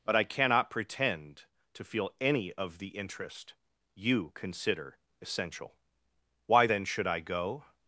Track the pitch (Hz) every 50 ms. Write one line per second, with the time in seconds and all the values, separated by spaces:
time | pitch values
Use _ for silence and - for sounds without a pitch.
0 | _ - 107 110 107 - - - 135 127 123 123 127 - - 117 110 - - -
1 | 135 127 90 78 76 73 71 - - _ _ _ _ _ _ - 120 - - 110
2 | 98 - _ _ 131 135 147 127 98 90 - - 98 87 82 85 98 98 - 101
3 | 101 92 - - 95 78 - - - - - _ _ _ _ _ _ _ _ 95
4 | 95 120 127 113 85 76 _ - - 92 85 - - 110 95 80 71 67 - _
5 | _ _ _ _ - - - - 92 82 - - - - _ _ _ _ _ _
6 | _ _ _ _ _ _ _ _ _ - 110 120 120 110 110 101 98 - - -
7 | 98 90 85 85 80 - 90 87 87 98 123 151 - _ _ _ _